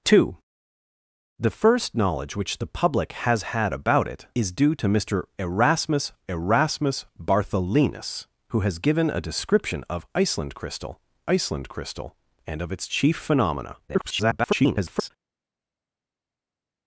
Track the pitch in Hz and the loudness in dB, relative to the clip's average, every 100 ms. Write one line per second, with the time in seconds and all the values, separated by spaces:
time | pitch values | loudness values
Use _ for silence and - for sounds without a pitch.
0 | - 214 110 - _ _ _ _ _ _ | 8 6 6 -4 _ _ _ _ _ _
1 | _ _ _ _ 113 - 220 247 - 120 | _ _ _ _ -2 4 4 4 0 2
2 | 98 76 71 101 98 - - - 170 123 | 2 0 -4 -4 -4 -4 -6 0 2 2
3 | - - - 117 - 113 104 69 113 139 | -2 -2 0 0 -2 -2 -2 -2 0 2
4 | 113 - - 123 98 92 147 160 101 104 | 0 -8 -6 -4 -4 2 0 2 2 2
5 | - 98 - - 90 95 127 160 - 143 | 2 -2 -4 -8 -4 2 4 2 0 -2
6 | - _ - 87 87 117 151 - 143 135 | -2 _ -8 -4 2 2 2 0 -2 -2
7 | - - 82 98 - 98 90 127 113 - | -10 -10 0 2 2 -2 2 2 2 0
8 | - - - _ _ 113 98 82 139 156 | -10 -12 -14 _ _ 0 0 0 0 2
9 | 165 - 80 - - 214 - 76 - 87 | 0 -2 -4 -8 0 0 0 -8 -6 -8
10 | - - 190 - 71 - 73 - 67 - | -4 -2 0 -2 -6 -8 -10 -8 -10 -12
11 | _ _ - 185 - 71 67 - 73 - | _ _ -2 0 0 -4 -6 -10 -10 -10
12 | 57 _ _ _ - 78 85 92 - - | -12 _ _ _ -10 -6 -6 -6 -6 0
13 | 143 160 - 143 95 69 55 - _ - | 2 0 0 2 2 0 -8 -16 _ -4
14 | - - 107 - 120 - 135 113 87 - | -4 0 0 0 -2 2 2 2 -2 -4
15 | - _ _ _ _ _ _ _ _ _ | -6 _ _ _ _ _ _ _ _ _
16 | _ _ _ _ _ _ _ _ | _ _ _ _ _ _ _ _